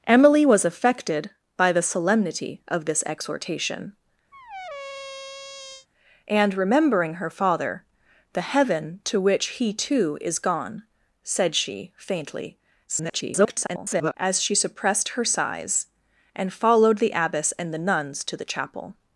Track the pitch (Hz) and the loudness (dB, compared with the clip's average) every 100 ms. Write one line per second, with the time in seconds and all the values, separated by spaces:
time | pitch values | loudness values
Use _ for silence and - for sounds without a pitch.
0 | - 240 294 302 294 202 170 - 247 247 | 6 8 10 8 6 6 4 2 0 0
1 | - 151 - _ _ - 180 175 170 190 | -2 -4 -4 _ _ 2 4 4 0 0
2 | 170 220 180 - - 139 - 175 156 151 | 2 2 2 -4 -8 -10 -6 -4 -2 -2
3 | - 156 - - - 165 - - - _ | -2 -6 -8 -8 -6 -4 -4 -6 -10 _
4 | _ _ _ 1077 960 784 740 571 554 554 | _ _ _ -20 -16 -14 -12 -12 -12 -12
5 | 539 539 539 539 539 554 539 539 _ _ | -14 -14 -16 -16 -16 -18 -18 -20 _ _
6 | _ _ - 208 208 190 190 269 311 202 | _ _ -2 2 2 2 2 4 4 2
7 | 165 170 165 - 190 165 135 - _ _ | 0 -4 -10 0 0 0 -2 -6 _ _
8 | _ _ _ - 175 277 262 160 151 180 | _ _ _ -6 0 2 2 0 -4 -10
9 | - 208 190 196 - - 226 208 - 285 | -4 2 2 2 -2 -2 -2 -2 -2 0
10 | 165 147 - 165 190 165 104 - _ _ | 0 -2 -6 -2 -2 -2 -4 -10 _ _
11 | _ _ - - 180 - - 98 95 _ | _ _ -6 0 0 0 -2 -6 -12 _
12 | - 170 139 - - _ _ _ _ - | -6 -6 -6 -10 -10 _ _ _ _ -6
13 | 165 - - - 202 - - 180 202 185 | -4 -6 -4 2 2 2 -6 -8 -4 -2
14 | 156 - 190 185 - 202 190 - 202 196 | -2 -2 -2 0 0 0 -2 -2 0 0
15 | - - 226 - 147 85 - - - _ | -2 -2 -2 0 -2 -6 -4 -4 -4 _
16 | _ _ _ - 190 - 226 226 220 214 | _ _ _ -6 -6 0 4 6 6 4
17 | 233 - 165 156 156 - 170 156 180 170 | 2 0 -2 -2 -4 -4 -6 -4 0 0
18 | 143 139 - - - - 139 - 90 - | -2 -8 -8 -8 -6 -6 -6 -8 -14 -18
19 | _ | _